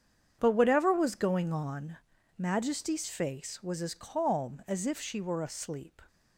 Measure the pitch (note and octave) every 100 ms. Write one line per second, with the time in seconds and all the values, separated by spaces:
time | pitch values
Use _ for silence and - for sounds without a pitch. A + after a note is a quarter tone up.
0 | _ _ _ _ A#3 G#3+ A#3+ C#4 F4 F4
1 | D4 - F#3+ F#3 E3+ D#3+ C#3+ C#3 D3+ E3
2 | _ _ _ - F3+ G3 B3 D4 - D#4
3 | - - D#3 C3+ - - F3+ E3+ E3+ -
4 | - D4+ D#4+ E3 B2+ C#3+ - F#3+ A3+ D4+
5 | - G#3+ F3+ E3 D#3 - - D3 C#3 -
6 | - _ _